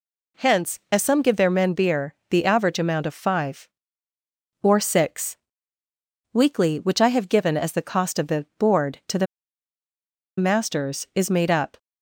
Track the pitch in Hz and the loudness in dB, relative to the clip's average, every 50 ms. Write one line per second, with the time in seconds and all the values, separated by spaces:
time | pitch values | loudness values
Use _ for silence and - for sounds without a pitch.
0 | _ _ _ _ _ _ _ _ - 262 226 185 175 - - - _ _ 208 202 | _ _ _ _ _ _ _ _ 0 2 2 2 0 -4 -10 -14 _ _ -2 -2
1 | - - 285 294 269 262 220 196 190 180 180 185 185 185 175 180 190 180 160 147 | 0 0 0 2 2 0 2 2 2 2 2 2 0 0 0 0 0 0 0 -2
2 | 139 147 _ _ _ _ - 175 - 190 208 233 214 180 165 - 170 170 165 156 | -4 -8 _ _ _ _ -2 0 2 2 0 2 0 0 -2 0 -2 -2 -2 -2
3 | 151 156 - - - 196 190 175 147 139 131 - - _ _ _ _ _ _ _ | -4 -6 -10 -4 -4 -2 -2 -2 -4 -6 -8 -14 -20 _ _ _ _ _ _ _
4 | _ _ _ _ _ _ _ _ _ _ _ _ - 202 202 208 - - - 185 | _ _ _ _ _ _ _ _ _ _ _ _ 2 2 4 4 2 0 2 0
5 | 156 - _ - - - - _ _ _ _ _ _ _ _ _ _ _ _ _ | 0 0 _ -8 -10 -10 -10 _ _ _ _ _ _ _ _ _ _ _ _ _
6 | _ _ _ _ _ _ - 226 269 285 _ - 185 160 156 147 - 190 185 - | _ _ _ _ _ _ 0 2 2 2 _ 0 0 0 0 -2 -2 -2 0 2
7 | 220 247 247 254 196 180 - 214 196 170 151 151 - 160 - 175 - - - 190 | 2 2 2 0 0 2 0 2 2 2 0 0 -2 -2 -4 -6 -6 -2 -2 -2
8 | 185 180 - - 151 - 160 151 147 _ _ _ 214 220 202 165 143 143 139 - | -2 -2 -4 -6 -4 -2 -4 -4 -4 _ _ _ 2 2 2 2 0 -2 -6 -10
9 | _ - - 175 190 - _ _ _ _ _ _ _ _ _ _ _ _ _ _ | _ -6 -4 -4 -4 -4 _ _ _ _ _ _ _ _ _ _ _ _ _ _
10 | _ _ _ _ _ _ _ 185 185 185 202 220 226 - - 151 139 139 139 - | _ _ _ _ _ _ _ -2 0 0 0 0 -2 -2 -4 -4 -4 -4 -8 -10
11 | - _ _ 190 185 - 185 175 170 170 175 156 143 - - _ _ _ _ _ | -12 _ _ -2 -2 0 0 0 2 2 0 0 -2 -4 -10 _ _ _ _ _